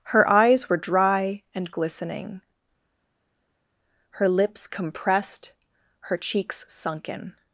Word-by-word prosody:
Her 215 -3 +4
eyes 235 +5 +6
were 175 - +3
dry 195 +3 +1
and 180 -2 -7
glistening, 170 +4 -6 1.7
her 195 -2 +2
lips 200 +3 +1
compressed, 195 - -3 0.5
her - - -4
cheeks 200 -3 -2
sunken. 160 +4 -5
195 Hz, 95 wpm, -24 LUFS, 180-205 Hz, 1.7 s, eyes